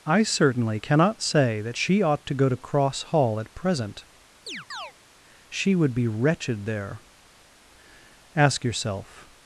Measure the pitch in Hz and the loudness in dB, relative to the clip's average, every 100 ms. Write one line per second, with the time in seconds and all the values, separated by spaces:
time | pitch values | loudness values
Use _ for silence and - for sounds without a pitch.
0 | - 180 220 - 151 123 113 107 - 151 | 2 2 2 4 2 4 -2 -2 2 4
1 | 180 220 - 156 127 107 110 120 - 196 | 4 0 0 2 2 0 -6 -6 0 2
2 | 165 147 - 135 135 127 - 147 135 - | 2 -2 -4 0 0 0 -2 0 0 -2
3 | - 165 123 107 110 - 180 160 104 - | 0 2 2 0 -6 -6 -2 -2 -4 -10
4 | - - _ _ - 1077 - - 320 - | -20 -20 _ _ -16 -16 -12 -14 -14 -18
5 | _ _ - - _ - 196 185 147 120 | _ _ -20 -20 _ -4 0 2 2 0
6 | 120 107 135 165 - 110 101 107 101 107 | -2 0 0 -2 -4 -6 -6 -6 -8 -14
7 | - _ _ _ - _ _ - - - | -18 _ _ _ -20 _ _ -20 -20 -20
8 | - - - 156 143 - 120 107 117 98 | -20 -20 -6 4 4 4 -4 -4 -4 -6
9 | - - - - | -10 -20 -20 -20